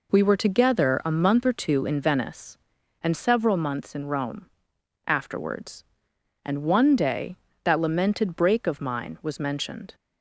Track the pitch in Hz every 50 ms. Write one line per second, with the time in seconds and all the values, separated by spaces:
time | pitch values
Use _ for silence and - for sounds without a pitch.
0 | _ _ - 202 202 202 202 190 - 214 190 - 247 262 254 190 151 131 131 -
1 | - 160 160 160 170 190 226 240 - 254 247 - - - 147 135 135 - 151 143
2 | 135 160 143 131 113 - - - - - - _ _ _ _ _ _ _ _ _
3 | - 165 170 - - 247 240 240 220 226 202 170 160 147 139 143 - - - 147
4 | 143 143 147 139 131 113 - 202 - _ _ _ _ _ _ _ _ _ _ _
5 | _ - 151 139 - - - - - - - - - - - - _ _ _ _
6 | _ _ _ _ _ _ _ _ _ 143 143 143 147 156 180 220 262 294 285 240
7 | 165 135 120 107 - - 185 _ _ _ _ _ _ 180 160 160 165 160 160 170
8 | 185 202 208 - 226 185 165 - 170 185 214 233 - 175 147 - 143 131 123 120
9 | - - - - - 156 139 - 147 143 143 143 - - 135 - - 180 - _
10 | _ _ _ _